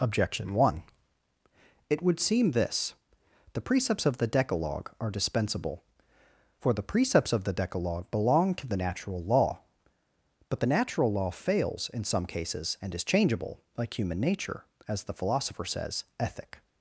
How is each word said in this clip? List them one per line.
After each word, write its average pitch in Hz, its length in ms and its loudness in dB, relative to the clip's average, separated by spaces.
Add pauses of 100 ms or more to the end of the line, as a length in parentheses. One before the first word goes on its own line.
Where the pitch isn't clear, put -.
Objection 101 540 0
one: 101 260 4 (1040)
It 151 140 2
would 175 180 4
seem 220 340 2
this - 420 0 (580)
the - 80 -2
precepts 247 460 2
of 131 100 2
the 120 80 2
decalogue 82 640 0 (100)
are 110 120 -2
dispensable. 98 760 -2 (760)
For 120 140 2
the 101 80 -2
precepts - 500 2
of 101 120 0
the 98 80 0
decalogue 87 580 -2
belong 139 460 2
to 139 100 -10
the 107 100 -2
natural 90 480 -4
law. 113 360 2 (920)
But - 100 -2
the 120 60 2
natural 147 440 2
law 98 200 0
fails - 640 -2
in 110 100 -4
some 90 220 -2
cases 82 560 -6
and 92 120 -6
is 87 100 -6
changeable, 175 580 2 (160)
like 117 200 -4
human 90 220 -2
nature, - 440 -2 (220)
as 107 180 -4
the - 100 -8
Philosopher 117 500 -2
says - 400 -6 (160)
(Ethic. - 380 -6 (220)